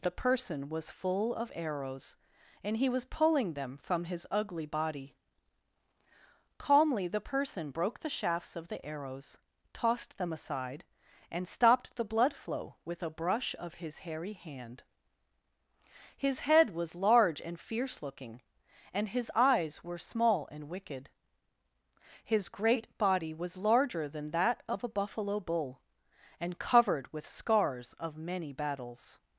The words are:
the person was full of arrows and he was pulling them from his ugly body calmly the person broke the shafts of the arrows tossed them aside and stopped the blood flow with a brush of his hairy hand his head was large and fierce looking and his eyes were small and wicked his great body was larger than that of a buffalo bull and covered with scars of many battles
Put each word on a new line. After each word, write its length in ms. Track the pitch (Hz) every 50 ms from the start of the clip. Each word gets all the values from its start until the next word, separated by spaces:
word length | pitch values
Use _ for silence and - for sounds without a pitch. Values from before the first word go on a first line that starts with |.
the 100 | - 180
person 580 | - - - 254 262 247 - - 170 139 139 143
was 200 | 156 160 160 -
full 460 | - - - 185 185 196 214 233 240
of 160 | - 233 220 -
arrows 600 | - 165 160 151 143 139 135 131 139 - - - _ _ _ _ _ _ - - _ -
and 140 | 208 220
he 120 | 220 262 262
was 160 | 240 254 247
pulling 480 | _ - - 311 320 320 285 233 180 147
them 240 | 143 139 123 135
from 280 | 143 - - 185 170 175
his 200 | 165 180 170 - -
ugly 340 | - 208 214 196 180 165 156
body 500 | 151 - 156 160 160 151 139 135 135 _ _ _ _ _ _ _ _ _ _ _ _ _ _ _ _ _ _ _ _ _ _ - _ _ _ _ _ _
calmly 500 | _ - - 285 285 320 311 269 208 185
the 140 | 170 190 208
person 480 | 208 - - 269 277 269 - - 156 147
broke 300 | 131 165 170 220 226 -
the 100 | - -
shafts 460 | - - - 175 170 175 - - -
of 120 | 170 165
the 160 | - 220 - -
arrows 540 | 151 156 147 139 131 131 135 135 - - _ _ _ _ _ _ _ _
tossed 440 | - - 226 240 240 - _ -
them 140 | - 185 170
aside 540 | 165 151 - - 151 135 127 127 131 165 - _ _ _ _ _ - - - _
and 180 | - 180 185
stopped 500 | - - - - 226 240 247 - - -
the 80 | - 220
blood 280 | 196 220 220 240 294 -
flow 420 | - - - 151 120 80 - - _ _
with 180 | 165 175 - 180
a 60 | 160
brush 440 | 156 - 165 175 202 254 247 - - -
of 160 | 175 170 -
his 240 | - 165 156 156 -
hairy 320 | - 170 156 160 170 208
hand 520 | 214 - - 165 143 131 123 117 123 127 - _ _ _ _ _ _ _ _ _ _ _ _ _ _ _ _ _ _ _ _ _ - - - - -
his 240 | _ - 277 262 -
head 300 | - 269 311 320 320 220
was 260 | 170 165 170 160 -
large 460 | 175 190 202 233 240 214 175 151 -
and 180 | - 170 170 -
fierce 420 | - - 220 226 262 262 - -
looking 400 | - 139 - - 135 117 113 131 _ _ _ _ _ _ _ - - - -
and 160 | 196 220 196
his 200 | 202 254 233 - -
eyes 480 | 214 247 277 262 190 165 151 - - -
were 140 | 170 175
small 500 | 170 - - - 226 233 233 208 160 139 -
and 200 | - 151 151 143
wicked 400 | 170 196 _ - 147 131 143 - _ _ _ _ _ _ _ _ _ _ _ _ _ _ _ _ _ _ _ - - - _
his 240 | - 220 214 185
great 500 | - - - 202 226 247 226 - _ _
body 360 | _ 214 196 185 185 165 160 156
was 240 | 156 175 180 -
larger 500 | 185 196 214 226 247 285 254 - 170 151
than 240 | 143 151 151 147 151
that 320 | 156 165 180 220 247 - -
of 140 | - 233 196
a 80 | - 220
buffalo 520 | _ 208 202 208 - 226 202 202 202 208
bull 400 | 180 - 170 170 151 131 131 _ _ _ _ _ _ _ _ _ - - - _
and 180 | 170 180 175
covered 540 | _ - - - 240 233 214 170 139 131 -
with 160 | - 151 -
scars 640 | - - - - - 220 214 185 151 131 123 123 - - -
of 180 | 160 160 151
many 360 | 156 160 170 180 185 170 147 135
battles 680 | - 147 147 143 131 123 120 120 - - - - - _ _ _